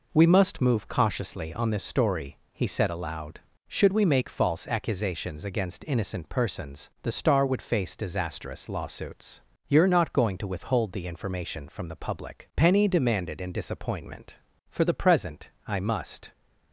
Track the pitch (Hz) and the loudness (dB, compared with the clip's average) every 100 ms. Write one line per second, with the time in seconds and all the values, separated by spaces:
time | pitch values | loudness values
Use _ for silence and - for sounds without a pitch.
0 | _ 151 165 185 190 - 123 117 - - | _ 4 8 8 6 2 2 2 0 0
1 | 110 - 95 95 80 78 117 107 - - | 2 0 -6 -6 -6 -2 0 0 0 2
2 | 110 87 69 - _ _ 120 - 101 85 | 2 0 -6 -12 _ _ -2 2 0 0
3 | 82 80 78 - _ _ _ - 202 202 | -6 -6 -10 -14 _ _ _ 4 4 6
4 | 196 135 - - 98 82 - 110 - 92 | 4 2 0 0 0 0 -4 -4 -2 -2
5 | 98 85 - 76 98 98 90 - - 127 | -2 -2 -6 -6 -6 -4 -4 -6 -2 -2
6 | 98 98 78 - 120 - 71 71 - _ | 0 -4 -4 -2 -2 -2 -8 -10 -12 _
7 | 123 - - 139 139 127 - 113 92 - | -4 0 4 4 2 -2 0 -2 -2 -4
8 | 95 95 82 - 67 67 - 92 82 - | -4 -4 -4 -6 -8 -8 -6 -6 -4 -6
9 | 76 - - - _ _ _ 143 185 180 | -8 -8 -10 -10 _ _ _ 4 6 2
10 | 165 - 113 92 101 90 - 127 107 95 | 2 2 0 -2 -6 -6 0 0 0 -4
11 | 87 85 98 92 85 - 73 - 85 82 | -6 -6 -4 -4 -4 -8 -10 -8 -8 -6
12 | - 92 73 - - - 165 196 208 165 | -6 -6 -8 -12 -8 2 4 6 4 4
13 | 123 104 85 76 92 95 - 104 - 92 | 2 0 -2 -6 -4 -4 -4 -4 -4 -4
14 | - - - - _ _ _ - 165 - | -6 -12 -14 -20 _ _ _ 0 0 2
15 | 185 160 85 76 - _ - 98 101 104 | 4 4 2 -10 -18 _ -4 -2 0 -2
16 | - - - _ _ _ _ | -4 -8 -12 _ _ _ _